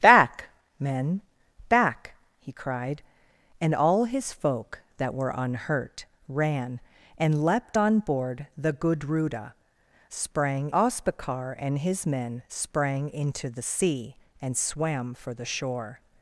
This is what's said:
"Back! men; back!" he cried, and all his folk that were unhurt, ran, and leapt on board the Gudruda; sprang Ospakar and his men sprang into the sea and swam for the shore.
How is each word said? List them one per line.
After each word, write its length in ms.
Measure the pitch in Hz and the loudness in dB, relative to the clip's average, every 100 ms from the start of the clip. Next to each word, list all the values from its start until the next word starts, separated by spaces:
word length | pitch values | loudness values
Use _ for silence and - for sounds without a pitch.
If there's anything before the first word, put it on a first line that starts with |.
"Back! 480 | 196 240 123 - - _ _ _ | 12 10 8 0 -18 _ _ _
men; 420 | 139 131 139 190 _ _ _ - - | -4 -2 -2 -2 _ _ _ -20 2
back!" 460 | 233 190 117 - - _ _ | 4 4 -2 -18 -20 _ _
he 120 | - | -16
cried, 520 | - 139 123 127 147 - _ _ _ _ _ | -8 -6 -4 -4 -8 -10 _ _ _ _ _
and 160 | 160 | 0
all 300 | 160 156 190 | 4 4 4
his 280 | 233 262 - | 2 -2 -6
folk 480 | - 151 123 - - _ - | -2 -2 -2 -6 -16 _ -6
that 160 | 127 | -4
were 180 | 131 131 | -2 -2
unhurt, 760 | 127 127 123 - 147 123 - - _ - | -2 -4 -4 -2 -2 -2 -12 -20 _ -8
ran, 540 | 139 151 143 123 123 - _ - - | -2 0 -2 -4 -10 -14 _ -20 0
and 260 | 156 151 | 2 4
leapt 320 | 160 226 - | 4 2 0
on 240 | 220 214 220 | 0 4 2
board 480 | 208 135 127 127 143 - | 2 -2 -2 -8 -12 -4
the 140 | 156 | -4
Gudruda; 840 | 143 165 160 143 160 156 113 107 _ _ _ _ _ _ | 0 0 0 0 -2 -2 -4 -12 _ _ _ _ _ _
sprang 640 | - - - 143 135 143 | -10 -6 -2 0 0 0
Ospakar 840 | 151 233 - - - - 131 127 131 | 2 2 0 -4 -4 -6 -6 -6 -6
and 220 | 139 139 | -2 0
his 260 | 170 185 165 | 0 -2 -2
men 380 | 135 120 120 - | -2 -4 -8 -12
sprang 640 | - - 156 143 135 147 | -10 -4 -2 0 -2 -4
into 400 | 147 147 - 135 | -4 -4 -4 -8
the 140 | 117 | -8
sea 520 | - - 185 135 113 - _ _ | -8 0 0 0 -8 -18 _ _
and 160 | 131 127 | -6 -4
swam 600 | - 147 160 143 123 120 | -4 -2 -2 -2 -6 -10
for 180 | - | -10
the 120 | 120 120 | -10 -8
shore. 560 | - 135 123 107 - _ _ | -6 -4 -6 -8 -14 _ _